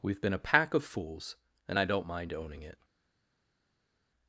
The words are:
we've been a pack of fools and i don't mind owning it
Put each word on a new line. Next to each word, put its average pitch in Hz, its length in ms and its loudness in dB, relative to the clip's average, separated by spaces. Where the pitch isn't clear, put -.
we've 98 200 -2
been 98 120 2
a 95 60 -2
pack - 340 4
of 147 100 4
fools 80 520 -8
and 95 120 2
i 98 80 6
don't 98 220 0
mind 87 260 -4
owning 78 300 -8
it - 160 -14